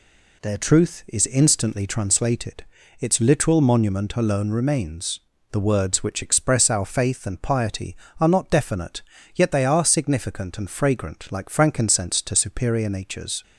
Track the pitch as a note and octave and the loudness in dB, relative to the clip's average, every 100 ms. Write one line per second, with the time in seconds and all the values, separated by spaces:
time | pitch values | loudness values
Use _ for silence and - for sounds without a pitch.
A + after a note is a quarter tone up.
0 | _ _ _ _ G#2 G#2 - D3+ F3 - | _ _ _ _ -6 -6 4 4 4 -2
1 | - A2+ - C3 D3+ - A2 G2+ G2 - | -10 -4 0 4 4 4 -2 -2 -4 -4
2 | G2 - A#2+ A#2+ A2 - - _ _ _ | -2 0 0 -2 -4 -14 -20 _ _ _
3 | A#2+ - A#2 D3+ - E3 C3 A#2+ G#2+ G2 | -4 2 4 4 4 4 4 4 2 0
4 | G2+ A#2+ A2 G2+ G#2 A2+ C3+ C#3+ E2 D#2+ | -4 -2 0 0 0 -2 -2 -2 -4 -8
5 | - - _ _ _ G#2+ G2+ G#2 F#2+ - | -10 -10 _ _ _ -2 2 2 0 -2
6 | G#2 - - - - B2+ - A2 F#2+ - | -4 -6 -2 -2 2 2 2 0 -2 -2
7 | B2+ B2+ - F#2 - C3+ A2 - F#2 - | -2 -2 -8 -8 -2 0 0 -4 -12 -14
8 | - - D#3+ F#3 - D#3+ - G2 E2 - | -20 0 2 2 2 0 0 -6 -8 -14
9 | - - - - F3+ C#3+ C3 D#3+ D#3 - | -18 -20 -10 0 2 2 2 2 2 0
10 | C#3+ C3+ - - F#2+ - G2 - C#3+ C3 | 0 -2 -4 -8 -10 -8 -10 0 0 0
11 | D#2 - - G2 - - D#3 - A2 - | -4 -12 -10 -10 -6 2 2 2 0 0
12 | F2 - - G2 G2 - B2 A2+ G#2+ F#2+ | 0 -6 -2 -2 -2 -2 -2 0 -2 -4
13 | F#2+ - - - - | -8 -12 -10 -10 -12